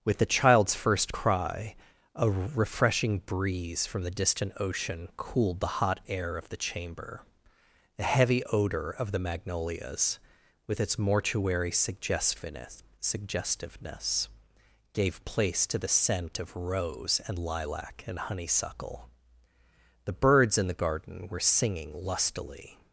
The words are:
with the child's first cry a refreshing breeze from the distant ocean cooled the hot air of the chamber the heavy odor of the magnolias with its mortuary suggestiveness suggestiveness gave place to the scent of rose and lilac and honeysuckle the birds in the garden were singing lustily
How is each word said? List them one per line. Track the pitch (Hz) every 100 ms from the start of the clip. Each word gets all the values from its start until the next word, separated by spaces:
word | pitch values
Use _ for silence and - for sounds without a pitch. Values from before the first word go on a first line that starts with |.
with | - -
the |
child's | 110 - 131 120 98
first | - 113 98 -
cry | - 113 92 82 82 107 - - _ _
a | - 113
refreshing | 95 95 131 104 - 120 - 117 101
breeze | - 95 95 92 85 82
from | - 101
the | 87
distant | 90 95 - 98 -
ocean | 98 - - 85 87 -
cooled | - 131 101 90
the | 90 -
hot | 98 95 -
air | 92 87 85
of | -
the | -
chamber | - 87 87 82 - - - _ _ _ _ _ _ -
the |
heavy | 104 127 123 123
odor | - 107 101 82 76
of | - 107
the | 98
magnolias | 90 85 - 87 85 85 65 76 - - - _ _ _ -
with | 107
its | 107 -
mortuary | 101 104 - 110 95 90 87
suggestiveness | - - 92 - 87 - - 82 67 62 - - _
suggestiveness | - 107 104 85 - - 85 - 78 - - - - - _ _ _ _ _
gave | - 92 -
place | - - 98 - -
to | 104
the | 95
scent | - - 95 85 -
of | 85
rose | 90 87 95 85 64 - - -
and | 90
lilac | 82 82 76 78 - - -
and | 92
honeysuckle | - 92 85 - - - - - - _ _ - _ _ _ _ _ _
the | -
birds | 92 135 139 120 107
in | 92
the |
garden | 87 82 80 - 87 90
were | 90
singing | - - 117 87 76
lustily | 76 92 90 - - 69 69 - - _